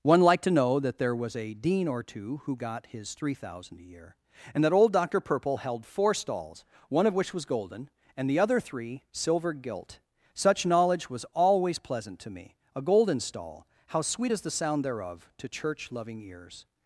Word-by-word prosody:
One 165 +5 +8
liked 175 +1 +7
to 190 - +3
know 130 -4 +4
that 130 -3 -3
there 120 -3 0
was 120 -1 -5
a 110 -2 -7
dean 175 - 0
or 125 -5 -3
two 120 +6 -10
who 140 - -3
got 120 -2 -8
his 105 -4 -10
three 145 -3 -4
thousand 90 -3 -14
a - - -21
year, 85 -1 -21 0.4
and 150 - +2
that 155 - +4
old 210 +4 +8
Doctor 190 0 +2
Purple 140 -5 -2
held 120 -4 -7
four 200 - +1
stalls, - - -7 0.2
one 165 +8 +3
of 220 - +4
which 190 0 -1
was 175 -5 -5
golden, 115 +3 -6 0.3
and 130 0 -2
the 140 - +2
other 240 +5 +4
three 130 - -10
silver 170 +1 0
gilt! 135 -3 -11 0.3
Such 195 0 +3
knowledge 175 -1 +3
was 125 -2 -8
always 180 -1 +4
pleasant 105 -6 -8
to 115 - -13
me! 90 -2 -16 0.2
A 135 - -6
golden 185 - +4
stall! 80 -5 -9 0.2
How 160 - -1
sweet 235 +9 -1
is 220 -5 -1
the 160 - -5
sound 150 -2 -1
thereof 90 -10 -7
to - - -10
church 155 -3 -6
loving 115 -2 -10
ears! 90 -4 -17
140 Hz, 205 wpm, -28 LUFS, 115-175 Hz, 0.4 s, One